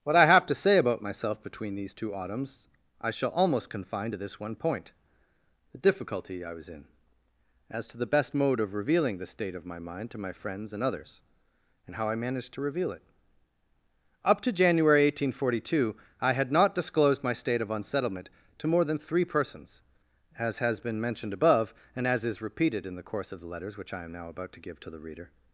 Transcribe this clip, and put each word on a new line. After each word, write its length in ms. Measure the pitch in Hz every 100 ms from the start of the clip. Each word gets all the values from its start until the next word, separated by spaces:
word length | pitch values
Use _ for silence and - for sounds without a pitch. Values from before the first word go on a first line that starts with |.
What 120 | -
I 100 | 165
have 220 | 156 180 -
to 80 |
say 220 | 143 196 196
about 260 | 123 117
myself 400 | 101 - 110 107
between 320 | - - 107
these 180 | 101 98
two 180 | - 110
autumns 580 | 98 92 113 135 - - _ _ _
I 120 | 117
shall 180 | - 123
almost 400 | - 185 127 -
confine 420 | 104 92 101 110
to 60 | 98
this 220 | 98 -
one 160 | 107 110
point, 380 | 165 117 - _ _ _ _ _ _ _ _
the 40 | 127
difficulty 640 | 190 185 95 95 - 92
I 120 | 85
was 160 | 85 78
in, 160 | 78 67 _ _ _ _ _ _ _ _
as 160 | 113 113
to 100 | 120
the 80 | 120
best 280 | 147 139
mode 280 | 143 139 120
of 120 | 104
revealing 440 | 104 104 170 139 92
the 80 | 92
state 280 | - 101
of 120 | 87 87
my 120 | 85
mind 320 | 85 90 117
to 60 | -
my 140 | 95
friends 400 | 92 104 98 107
and 100 | 104
others, 380 | 127 87 69 - _ _ _ _ _ _ -
and 100 | 98
how 120 | 110
I 80 | 113
managed 380 | 120 131 -
to 80 | -
reveal 300 | 143 147 170
it. 100 | 85 _ _ _ _ _ _ _ _ _ _ _ _
Up 160 | 180 208
to 120 | 254
January, 500 | 180 185 165 156 147
eighteen 300 | 147 147 139
forty 340 | - 131 117 -
two, 280 | 160 117 - - _
I 100 | 127
had 180 | 127 131
not 240 | 156 196
disclosed 480 | 180 - 160 143 139
my 120 | 123
state 260 | 117 - 120
of 120 | 107
unsettlement 580 | 107 101 143 123 92 90 _ _ -
to 80 | 156
more 180 | 170 156
than 120 | 156
three 280 | - 170 175
persons, 560 | 151 131 80 - - _ _ _ _ _ -
as 220 | 117 -
has 200 | 120 113
been 220 | 120 110
mentioned 320 | 117 113 110
above, 400 | 98 165 123 110 - -
and 140 | - 127
as 160 | 123
is 160 | 117 101
repeated 460 | 107 - 160 110 92
in 100 | 90
the 80 |
course 300 | 90 107 95
of 80 | 90
the 60 | 85
letters 280 | 85 95 104
which 160 | 92
I 120 | 92
am 100 | 85
now 160 | 87 85
about 240 | 82 92
to 80 | -
give 180 | 87 80
to 100 | -
the 100 | 80
reader. 320 | 80 76 87 _ _